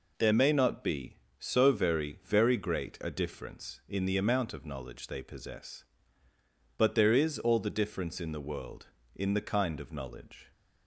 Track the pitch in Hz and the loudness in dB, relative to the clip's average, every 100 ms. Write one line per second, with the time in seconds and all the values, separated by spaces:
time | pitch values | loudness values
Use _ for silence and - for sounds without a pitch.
0 | _ _ 110 110 139 147 127 - 92 73 | _ _ 4 6 4 4 2 0 -4 -4
1 | 60 - _ _ - 123 139 110 90 80 | -6 -16 _ _ -2 4 4 4 2 2
2 | 73 - - 104 117 120 90 78 69 - | -2 -8 0 2 4 2 0 -2 -4 -8
3 | 85 73 85 - 60 - - - _ 101 | -8 -4 -6 -6 -14 -12 -16 -16 _ -2
4 | 95 95 101 127 113 76 71 69 64 58 | 0 0 2 0 -2 -8 -8 -8 -8 -12
5 | - 69 65 69 65 58 - - _ _ | -8 -8 -8 -12 -12 -12 -14 -18 _ _
6 | _ _ _ _ _ _ _ - 110 110 | _ _ _ _ _ _ _ 2 4 6
7 | 107 120 156 143 120 113 101 101 101 - | 4 4 2 0 2 2 0 -2 -2 -2
8 | 87 - 82 76 71 71 64 53 - _ | -6 -4 -6 -6 -4 -6 -6 -12 -18 _
9 | _ - 98 101 - 104 92 76 69 76 | _ -4 0 0 0 -2 -2 -4 -8 -8
10 | 64 58 - - - _ _ _ | -8 -10 -16 -20 -20 _ _ _